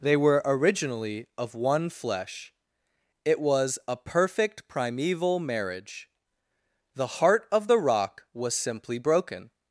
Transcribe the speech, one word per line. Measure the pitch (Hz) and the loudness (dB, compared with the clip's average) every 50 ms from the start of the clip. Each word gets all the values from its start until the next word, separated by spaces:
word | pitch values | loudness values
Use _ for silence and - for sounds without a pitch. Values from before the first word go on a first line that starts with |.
They | 135 143 147 | 2 2 2
were | 147 143 147 143 143 - | 4 6 4 4 4 2
originally | 139 135 131 143 190 214 - 160 135 120 113 110 107 104 107 117 _ _ | 0 0 4 4 2 2 2 -4 -4 -4 -4 -4 -6 -6 -8 -10 _ _
of | - 120 113 - | -8 -8 -8 -6
one | 117 120 131 143 156 165 170 | -2 0 0 0 0 -2 -4
flesh. | - - - 120 101 92 95 - - - - - _ _ _ _ _ _ _ _ _ _ _ _ _ _ _ | -8 -6 -4 -4 -4 -4 -4 -8 -12 -16 -18 -20 _ _ _ _ _ _ _ _ _ _ _ _ _ _ _
It | 151 160 151 | 0 0 2
was | 151 147 139 135 135 135 127 - _ | 2 2 2 2 2 -2 -2 -6 _
a | - 123 | -8 -8
perfect | - _ - - 170 185 185 - - 214 208 214 - _ | -8 _ -2 2 2 2 2 2 0 0 0 -2 -12 _
primeval | _ - 143 123 120 120 127 147 180 180 160 175 180 180 180 | _ -6 -4 -4 -4 -4 -2 -2 -2 -2 0 0 0 0 0
marriage. | 170 139 117 110 101 92 90 92 98 - - - - _ _ _ _ _ _ _ _ _ _ _ _ _ _ _ _ _ _ | -2 -4 -4 -4 -4 -4 -6 -10 -12 -14 -18 -18 -18 _ _ _ _ _ _ _ _ _ _ _ _ _ _ _ _ _ _
The | 131 131 120 - - | -6 -6 -6 -2 2
heart | 165 175 208 226 - _ | 4 4 4 4 0 _
of | 202 214 208 | 0 0 4
the | 208 240 233 | 4 2 4
rock | 165 135 113 104 98 95 _ - _ _ | 4 2 2 2 0 -2 _ -20 _ _
was | _ 117 123 120 - | _ -6 -4 -4 -4
simply | - - 131 113 107 - - 120 120 | -4 -4 -4 -6 -6 -6 -8 -8 -2
broken." | 123 147 156 180 180 - 104 92 95 113 _ _ _ _ | 2 2 2 2 2 -2 -12 -12 -14 -18 _ _ _ _